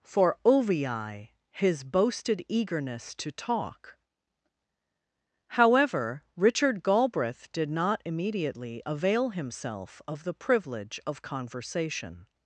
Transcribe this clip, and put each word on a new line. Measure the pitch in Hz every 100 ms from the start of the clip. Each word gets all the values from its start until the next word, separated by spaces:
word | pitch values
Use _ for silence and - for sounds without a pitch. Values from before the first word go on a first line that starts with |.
For | _ - 180 -
ovii | 226 269 220 165 135 117 107 104 107 _ _
his | - 196 151
boasted | 131 185 233 - - 196 -
eagerness | 226 208 165 135 117 -
to | - 156
talk, | - - 233 113 - - - _ _ _ _ _ _ _ _ _ _ _ _ _ _ _
however, | - 233 254 285 147 113 135 _
Richard | - 202 - 285 208
Galbraith | 196 208 254 170 117 127 -
did | 170 151
not | 160 180 214
immediately | 170 165 196 208 151 117 120 117
avail | - 151 185 220 254
himself | 185 131 - 123 104 92 - -
of | 147
the | 170
privilege | 170 - 240 147 117 101 -
of | - 147
conversation. | - 135 123 127 - 170 160 - 92 87 90 _